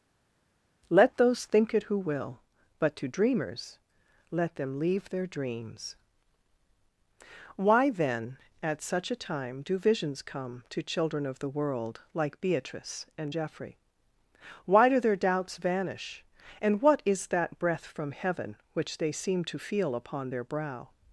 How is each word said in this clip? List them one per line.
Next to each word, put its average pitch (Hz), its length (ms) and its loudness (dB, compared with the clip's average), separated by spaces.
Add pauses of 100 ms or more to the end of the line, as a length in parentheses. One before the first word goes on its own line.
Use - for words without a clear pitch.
(880)
Let 202 260 8
those 247 300 4
think 220 280 4
it 208 100 2
who 202 140 -2
will, 143 440 -4 (360)
but 156 200 0
to 143 100 -6
dreamers 180 680 -2 (520)
let 170 260 -2
them 135 220 -4
leave 180 300 -2
their 185 180 -4
dreams. 117 720 -8 (1600)
Why 226 340 6
then, 131 460 0 (260)
at 156 200 -2
such - 280 -4
a 247 60 -2
time, 135 460 -6
do 185 160 -2
visions 180 440 2
come 123 460 -8
to - 140 -6
children 151 440 -2
of 131 140 -6
the 143 80 -4
world 131 540 -4 (100)
like 151 300 -4
Beatrice - 640 -4 (100)
and 147 180 -6
Geoffrey? 147 460 -8 (880)
Why 220 240 8
do 262 100 4
their 214 160 4
doubts 185 420 0
vanish, 180 680 -4 (380)
and 208 180 2
what 285 240 6
is 196 220 0
that - 320 -2
breath 170 260 0
from 147 280 -8
heaven 135 440 -4 (160)
which - 240 -2
they 156 160 -2
seem 180 340 -2
to - 120 -6
feel 175 360 -2
upon 131 360 -6
their 123 160 -4
brow? 143 460 -6 (220)